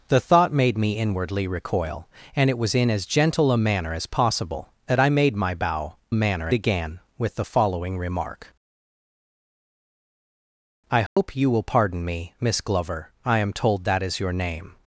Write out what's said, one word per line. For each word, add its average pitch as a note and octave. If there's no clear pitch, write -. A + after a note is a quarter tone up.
The C3+
thought F3
made B2+
me G#2+
inwardly G2
recoil E2+
and C#3
it B2+
was A#2
in B2
as G#2
gentle D3+
a A#2+
manner G2+
as E2
possible G#2+
that B2+
I C3+
made C#3+
my F#2
bow D#2+
manner G2
began F2+
with A#2
the G#2+
following F#2
remark: F2
"I A#2
hope -
you C3+
will A2+
pardon F#2
me, E2+
Miss A#2+
Glover F2
I A#2
am G2+
told G2+
that F#2+
is F#2
your F#2
name. F2